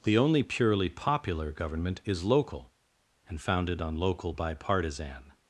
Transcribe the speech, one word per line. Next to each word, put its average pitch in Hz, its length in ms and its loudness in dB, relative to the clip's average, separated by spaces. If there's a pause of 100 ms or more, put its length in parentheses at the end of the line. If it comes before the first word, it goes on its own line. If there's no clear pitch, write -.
The 107 140 4
only 147 240 6
purely 107 480 2
popular 85 640 -2
government 82 540 -4
is 90 180 -2
local, 104 480 0 (560)
and 82 120 -8
founded 90 440 0
on 80 140 -4
local 87 360 -2
bipartisan. 80 1000 -4 (180)